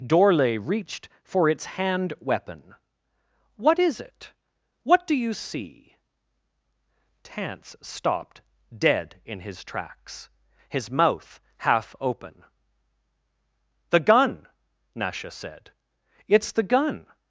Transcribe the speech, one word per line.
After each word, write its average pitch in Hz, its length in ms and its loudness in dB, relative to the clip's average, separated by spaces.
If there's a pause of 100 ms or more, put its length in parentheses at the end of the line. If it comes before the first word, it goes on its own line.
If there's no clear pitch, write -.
Dorle 147 560 4
reached 165 520 -8 (140)
for 175 260 2
its 156 160 -2
hand 185 540 -4
weapon. 98 560 -6 (800)
"What 294 220 2
is 349 220 0
it? - 340 -18 (500)
What 349 220 4
do 311 100 0
you 233 180 -2
see?" 82 640 -10 (1200)
Tance - 600 -10
stopped - 600 -6 (340)
dead 104 500 0
in 101 160 -12
his 92 220 -12
tracks, - 640 -14 (400)
his 123 200 -6
mouth 131 500 0 (180)
half 117 420 -2
open. 113 440 -6 (1500)
"The 170 80 6
gun," 202 480 4 (480)
Nasha 92 340 -6
said. 80 420 -16 (560)
"It's 208 240 2
the 226 120 0
gun." 247 420 0 (240)